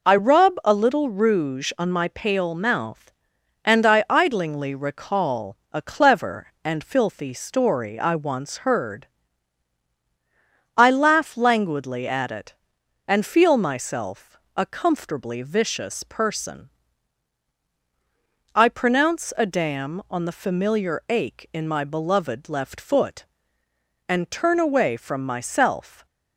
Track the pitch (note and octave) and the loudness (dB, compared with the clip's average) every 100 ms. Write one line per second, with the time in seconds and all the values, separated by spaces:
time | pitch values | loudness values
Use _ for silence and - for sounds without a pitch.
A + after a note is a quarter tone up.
0 | F3+ G3 G#3 D#4 F#4+ F4+ - G#3 A3+ D4 | 6 4 6 6 6 4 2 4 2 2
1 | C#4+ F#3+ A3 G3+ C#3+ C3 C#3 - F3 F3+ | -2 0 2 2 0 -4 -6 -4 -2 0
2 | E3+ - G#3+ G3 F3 E3 A3+ G3 A2 - | -2 -4 -4 -2 -4 -4 -2 -2 -4 -12
3 | _ _ _ _ _ _ G#3 A3+ A3 G#3+ | _ _ _ _ _ _ 2 4 6 4
4 | - C#4+ F4 G#3+ D#3+ D3 C#3 C3+ C#3+ - | 4 2 2 0 -4 -4 -6 -4 -6 -8
5 | - G3+ E3 A#2+ G2 - _ D3+ - - | -4 -2 0 -2 -6 -14 _ -10 -10 4
6 | C#4+ G#3+ G2+ F2 - _ D#3 D#3 - C4+ | 6 6 -2 -10 -14 _ -6 -6 -2 -2
7 | G#3 - C#3 B2 - C4 A#3+ C#3 G#2+ A2 | -2 -4 -12 -10 -6 0 0 0 -4 -4
8 | E3 E3 D3 C3 C#3+ - C4 A3+ A#2 G2+ | -4 -2 -4 -8 -8 -6 0 0 -2 -12
9 | - _ _ _ _ _ _ _ _ _ | -18 _ _ _ _ _ _ _ _ _
10 | _ _ _ _ _ _ _ - B3 C4 | _ _ _ _ _ _ _ 6 6 6
11 | D4 D#4+ - A#3 A#3+ A3+ F#3+ D3 C3 B2 | 4 4 0 0 2 2 0 -4 -6 -8
12 | B2 C3 B2 A2 - _ _ _ _ _ | -4 -4 -4 -8 -12 _ _ _ _ _
13 | - G#3 F#3+ E4 F4 C4+ E3 B2+ - C3 | 0 0 2 4 4 4 0 -4 -6 -6
14 | G2 F#2+ _ _ _ - F#3+ - F4 D4+ | -6 -10 _ _ _ -6 -6 0 0 0
15 | - C#3+ A#2 A#2+ C3 G3 A3+ - G2 - | -4 -8 -6 -10 -4 -2 -2 -4 -8 -10
16 | - - A3 - - C#2 - _ _ _ | -12 -4 -4 -4 -10 -14 -20 _ _ _
17 | _ _ _ _ _ _ _ _ _ _ | _ _ _ _ _ _ _ _ _ _
18 | _ _ _ _ _ G#3 A#3 - B3 B3+ | _ _ _ _ _ 4 4 4 0 4
19 | D#4 E4+ - - G#3+ F3 D#3 C#3 C#3 F3 | 2 0 -6 -4 -2 -2 -2 -4 -8 -10
20 | - F3+ E3+ - G3 F3+ G3+ A3 F#3 E3+ | -8 -6 -6 -6 -4 -2 0 -2 -2 -6
21 | - A#3 B2 - - D#3+ D#3+ D3+ C#3 D#3 | -4 -4 -4 -10 -12 -8 -4 -4 -4 -6
22 | D#3+ G3 D3 A2+ - C#3+ C3+ - - C#4+ | -2 -2 -2 -10 -8 -8 -8 -12 -2 0
23 | A2+ - _ _ _ _ _ _ _ _ | 0 -6 _ _ _ _ _ _ _ _
24 | - F3+ F3 - E4+ F4 D#4+ C4+ E3 A#2 | -4 -4 -4 -2 0 2 0 0 0 -2
25 | - C#3 C3+ B2 - - A#3+ E2+ - - | -6 -6 -4 -6 -6 0 0 0 -12 -20
26 | _ _ _ | _ _ _